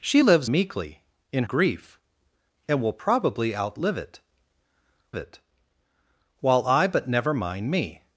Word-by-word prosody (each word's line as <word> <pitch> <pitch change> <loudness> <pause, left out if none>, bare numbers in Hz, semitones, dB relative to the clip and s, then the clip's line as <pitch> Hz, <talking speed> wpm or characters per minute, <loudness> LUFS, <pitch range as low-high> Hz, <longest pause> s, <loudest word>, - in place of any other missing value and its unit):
She 290 +1 +5
lives 165 - +5
meekly 95 - -2 0.3
in 130 -2 0
grief; - - -1 0.7
and 145 -3 +1
will 110 -1 0
probably 120 - -1
outlive 100 0 -3
it - - -11 1.0
it; - - -11 1.0
while 130 -1 +3
I 130 +9 +4
but 190 - -2
never 125 +5 0
mind 100 -1 -4
me. 185 -3 -3
130 Hz, 125 wpm, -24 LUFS, 110-170 Hz, 1.0 s, She